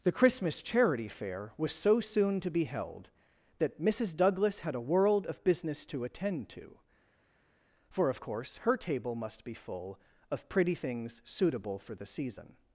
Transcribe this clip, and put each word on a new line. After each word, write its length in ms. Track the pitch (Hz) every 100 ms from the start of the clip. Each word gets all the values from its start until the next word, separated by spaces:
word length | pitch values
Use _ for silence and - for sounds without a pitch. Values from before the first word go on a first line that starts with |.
The 80 | 180
Christmas 520 | - 254 - 180 -
Charity 440 | - 233 226 123 107
Fair 460 | - 101 92 107 -
was 160 | 156
so 240 | - 202 226
soon 400 | 220 214 196 196
to 100 | 180
be 140 | 165
held 480 | 139 127 82 95 - _ _ _ _ _
that 200 | 151 -
Missus 360 | 180 214 214
Douglas 460 | 156 185 185 208 -
had 120 | 170
a 80 | 127
world 460 | 120 180 202 208 185
of 160 | -
business 420 | - 170 160 147
to 180 | - 139
attend 460 | 120 - 202 170 110
to, 300 | - 80 - _ _ _ _ _ _ _ _ _ _ _
for 200 | - 151
of 140 | 123
course 380 | - 110 123 -
her 180 | - 247
table 400 | - 131 120 117
must 300 | 110 - 123
be 80 |
full 440 | 113 - 92 92 95 _ _ _
of 200 | 139 -
pretty 260 | 196 175
things 480 | 175 139 120 117 -
suitable 540 | - - 180 123 101 98
for 160 | -
the 140 | 104 98
season. 480 | - 131 104 82 _ _